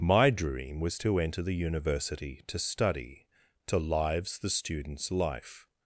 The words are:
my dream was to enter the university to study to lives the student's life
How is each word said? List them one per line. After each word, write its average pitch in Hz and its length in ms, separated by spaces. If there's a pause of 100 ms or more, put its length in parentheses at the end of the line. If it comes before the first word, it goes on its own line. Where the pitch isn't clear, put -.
my 107 280
dream 73 480
was 85 180
to 104 220
enter 82 240
the 95 100
university 76 920
to - 100
study 78 720 (400)
to 98 100
lives 80 600
the 101 100
student's 73 640
life 82 560 (180)